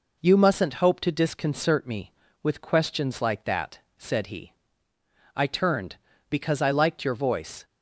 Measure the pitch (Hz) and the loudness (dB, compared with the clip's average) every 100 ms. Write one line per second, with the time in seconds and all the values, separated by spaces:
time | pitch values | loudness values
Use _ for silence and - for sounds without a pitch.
0 | _ _ 170 196 196 190 160 - 180 180 | _ _ 4 8 6 4 -2 2 2 2
1 | 180 151 165 - 156 143 - 151 127 107 | -4 0 -2 0 -4 -2 0 0 -2 -8
2 | - _ _ _ 151 - - 160 160 - | -8 _ _ _ -6 -6 0 0 0 -4
3 | 135 - 113 104 - 92 76 - _ _ | -4 -2 -2 -2 -4 -4 -6 -14 _ _
4 | - 120 98 101 - _ _ _ _ _ | -4 -4 -4 -12 -14 _ _ _ _ _
5 | _ _ _ - 139 - 180 135 92 - | _ _ _ -4 -4 0 -2 -2 -6 -16
6 | _ _ _ 147 - 139 139 139 160 - | _ _ _ -6 -2 0 0 2 0 0
7 | 139 113 135 95 78 - - _ | -6 -2 -2 -2 -6 -18 -20 _